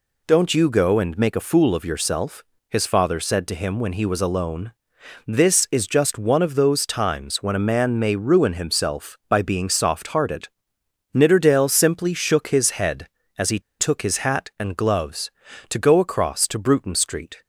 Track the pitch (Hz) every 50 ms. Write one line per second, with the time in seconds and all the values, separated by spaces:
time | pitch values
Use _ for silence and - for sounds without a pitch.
0 | _ _ _ _ _ - 160 165 180 170 - 151 165 151 113 107 87 87 101 110
1 | 95 85 82 101 117 113 - 92 - - - 170 165 123 87 82 80 85 78 -
2 | - - 80 78 98 151 - - _ _ _ _ _ _ - 107 - - - 98
3 | 90 82 85 80 - - 107 98 92 - 98 80 101 95 95 113 120 98 87 101
4 | 107 98 92 85 95 90 90 92 90 82 80 82 98 117 _ _ _ _ _ _
5 | - - - - _ - 110 120 160 190 175 - - _ - 131 101 - - 143
6 | 147 - - - 104 110 131 156 180 160 139 135 139 143 143 139 - - - 127
7 | 107 92 78 69 69 69 - - - 101 98 98 101 107 113 120 123 123 120 113
8 | 113 107 104 98 104 127 170 185 151 107 87 90 87 80 - - - 78 73 73
9 | - - - _ _ _ 104 104 101 87 98 90 90 92 - - - 85 80 -
10 | - - - 156 147 101 76 71 - - _ _ _ _ _ _ _ _ _ _
11 | _ _ - 127 143 156 185 185 160 151 139 135 139 135 - - 160 160 165 -
12 | 175 175 175 - - - 160 151 - - - 139 120 - - - 101 82 71 67
13 | 78 _ _ _ _ _ _ - 98 - - - _ _ _ _ - - 147 -
14 | - 104 - - - 131 135 - _ - _ - 104 98 90 - 110 110 104 90
15 | 80 73 73 - - - _ _ _ - - - - _ - 117 - 143 151 180
16 | 185 - - - 90 73 69 - - - - 110 98 123 139 - _ 95 85 -
17 | - - - 82 82 - - - _